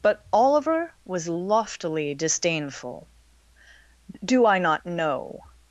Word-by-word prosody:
But 210 Hz, 0 st, +1 dB
Oliver 315 Hz, +7 st, +3 dB
was 180 Hz, -3 st, -6 dB
loftily 170 Hz, -5 st, -2 dB
disdainful. 155 Hz, -5 st, -2 dB, 1.2 s
"Do 250 Hz, 0 st, +5 dB
I 200 Hz, -2 st, +5 dB
not 165 Hz, -3 st, 0 dB
know? 165 Hz, -3 st, -4 dB
175 Hz, 95 wpm, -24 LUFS, 160-225 Hz, 1.2 s, Do